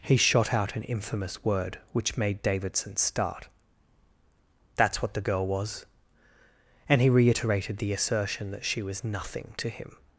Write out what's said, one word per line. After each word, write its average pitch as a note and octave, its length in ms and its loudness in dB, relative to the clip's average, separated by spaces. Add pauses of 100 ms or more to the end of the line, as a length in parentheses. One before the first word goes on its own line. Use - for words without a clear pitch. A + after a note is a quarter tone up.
He C3+ 160 4
shot - 360 4
out G#2 220 0
an A2 80 -4
infamous G2+ 600 -6
word F#2+ 320 0 (160)
which - 240 -2
made G2+ 260 -2
Davidson F#2+ 540 -2
start. - 520 -2 (1300)
That's - 260 2
what A2 120 -4
the G#2+ 60 -2
girl F#2+ 260 0
was; G2 400 -4 (1000)
and C3 140 6
he C3 80 6
reiterated A2+ 680 4
the G2+ 140 -2
assertion G2+ 580 -2
that G2+ 140 -10
she - 180 -4
was F#2+ 220 -6
nothing - 540 -6
to A#2 100 -4
him. - 280 -10 (240)